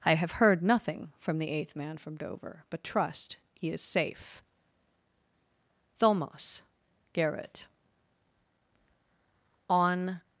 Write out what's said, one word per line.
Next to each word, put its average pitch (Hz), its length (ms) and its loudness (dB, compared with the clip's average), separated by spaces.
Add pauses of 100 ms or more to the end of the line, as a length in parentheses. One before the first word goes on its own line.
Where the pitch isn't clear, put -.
I 160 120 4
have 165 180 -2
heard 196 300 6
nothing 185 460 0 (100)
from 160 180 -2
the 156 120 -2
eighth 156 260 -4
man 151 220 -8
from 156 200 -12
Dover, - 520 -12
but 165 140 -10
trust - 540 -2 (160)
he - 160 -6
is 165 120 -6
safe. - 600 -2 (1600)
THOMAS - 640 2 (500)
GARRETT. - 540 -4 (2000)
On 180 520 2 (180)